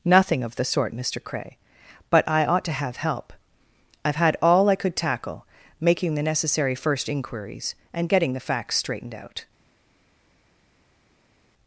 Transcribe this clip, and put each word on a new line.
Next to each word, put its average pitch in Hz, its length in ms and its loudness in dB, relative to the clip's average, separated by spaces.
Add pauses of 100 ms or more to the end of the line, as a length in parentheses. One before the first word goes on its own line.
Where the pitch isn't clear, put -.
"Nothing 180 360 6
of 120 140 -6
the - 100 0
sort, - 280 -2
Mister 123 260 -6
Cray. - 400 -12 (500)
But - 180 6
I 156 160 2
ought 165 220 2
to 170 60 -4
have 135 260 -4
help. 151 340 -4 (720)
I've 147 120 0
had 160 260 4
all 180 260 6
I 196 80 4
could 190 200 -4
tackle, 127 500 -6 (340)
making 170 360 2
the 147 80 -2
necessary 156 500 -2
first 139 340 -2
inquiries, 113 680 -6 (180)
and 170 160 -4
getting 170 240 2
the 127 60 -4
facts - 380 -4
straightened 120 360 -6
out." - 320 -14 (2250)